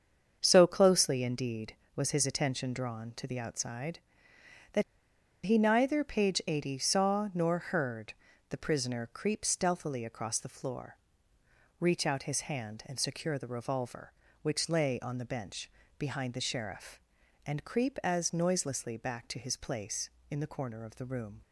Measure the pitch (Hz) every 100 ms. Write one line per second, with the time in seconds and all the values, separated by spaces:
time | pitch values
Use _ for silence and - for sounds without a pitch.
0 | _ _ _ _ - 190 175 - 190 180
1 | - 131 123 123 127 113 110 - _ -
2 | 139 147 135 - 143 131 131 123 127 113
3 | 113 117 135 127 113 - 131 117 147 170
4 | _ _ - - - - - - - _
5 | _ _ _ _ 180 220 214 226 262 302
6 | 277 - 202 180 - 151 139 135 - 196
7 | 196 202 208 175 165 175 - 175 131 113
8 | 107 - _ _ _ 139 - 151 123 120
9 | 117 - 202 214 - - 180 180 156 131
10 | 113 - 110 - 135 - 139 123 120 -
11 | _ _ _ _ _ _ _ _ 175 170
12 | 165 135 - - - 139 110 110 - 131
13 | - - 165 143 120 120 127 131 123 -
14 | - _ _ _ 156 147 - 165 143 120
15 | 123 123 120 127 98 - - - - _
16 | 143 135 127 123 - 131 104 - - -
17 | _ _ _ _ - 147 - 233 262 -
18 | 180 175 165 165 175 185 143 131 - 113
19 | 131 120 - 123 123 - - 123 98 -
20 | - _ _ 147 151 - 127 110 113 -
21 | 127 127 107 104 -